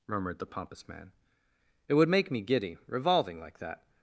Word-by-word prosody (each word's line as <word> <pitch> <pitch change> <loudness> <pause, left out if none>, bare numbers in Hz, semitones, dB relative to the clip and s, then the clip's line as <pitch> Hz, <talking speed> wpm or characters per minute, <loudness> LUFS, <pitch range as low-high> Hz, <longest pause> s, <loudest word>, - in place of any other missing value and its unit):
murmured 95 -5 -5
the - - -7
pompous - - -13
man." 95 +2 -17 0.8
It 145 - +2
would 160 +2 +7
make 190 -2 +3
me 120 -4 -3
giddy, 105 -7 -1
revolving 130 - +1
like 80 -2 -17
that - - -11
115 Hz, 180 wpm, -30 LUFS, -, 0.8 s, would